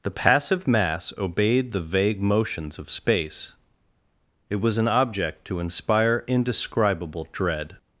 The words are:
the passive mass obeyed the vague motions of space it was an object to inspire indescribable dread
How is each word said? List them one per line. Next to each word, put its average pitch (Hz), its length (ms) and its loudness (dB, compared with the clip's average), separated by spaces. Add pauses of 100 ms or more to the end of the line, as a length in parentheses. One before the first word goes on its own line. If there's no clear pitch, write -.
the 98 80 -2
passive 143 560 2
mass 92 520 2
obeyed 107 540 0
the 95 80 0
vague 95 380 0
motions 101 600 0
of 78 100 -14
space - 640 -2 (960)
it 104 60 -2
was 107 240 0
an 113 80 2
object 107 580 0
to 90 140 -4
inspire 110 680 0
indescribable 101 1040 -2
dread 80 460 -4 (240)